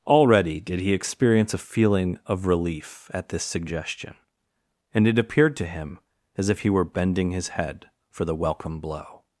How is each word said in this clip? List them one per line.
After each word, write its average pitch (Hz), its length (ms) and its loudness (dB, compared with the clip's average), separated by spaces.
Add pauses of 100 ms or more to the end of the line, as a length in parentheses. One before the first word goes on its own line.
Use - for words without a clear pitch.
Already 110 520 6
did 90 200 -6
he 98 140 0
experience 110 600 2
a 95 60 -4
feeling 98 640 0
of 95 220 -2
relief 85 640 -2
at 92 160 -8
this 85 140 -6
suggestion, 82 720 -8 (760)
and 110 140 4
it 117 120 4
appeared 143 380 2
to 90 80 -6
him 80 340 -12 (380)
as 98 120 0
if 104 120 0
he 107 80 0
were 95 140 2
bending 90 480 -2
his 90 180 -6
head - 380 -8 (220)
for - 160 -6
the 80 100 -4
welcome 80 440 -6
blow. 78 420 -12 (180)